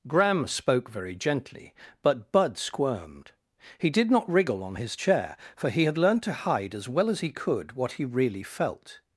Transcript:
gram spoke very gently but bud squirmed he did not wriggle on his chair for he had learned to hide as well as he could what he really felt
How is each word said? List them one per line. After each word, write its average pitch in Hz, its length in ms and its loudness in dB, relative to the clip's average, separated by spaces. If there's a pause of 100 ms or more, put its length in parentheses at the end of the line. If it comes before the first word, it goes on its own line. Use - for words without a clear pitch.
gram 175 400 2
spoke - 420 0
very 92 260 -8
gently - 580 -4 (280)
but 131 300 2
bud 175 260 4
squirmed 85 760 -4 (440)
he 165 140 0
did 220 180 2
not 262 180 4
wriggle 165 360 2
on 95 120 -8
his 107 220 -8
chair 107 420 0 (200)
for - 160 -2
he 165 140 2
had 151 120 0
learned 202 260 4
to 196 100 -4
hide 107 420 -2
as 101 120 -8
well 170 220 0
as 214 120 -2
he 160 100 -4
could 104 420 -2
what 127 200 -4
he 147 120 -4
really 120 380 0
felt - 560 -6 (160)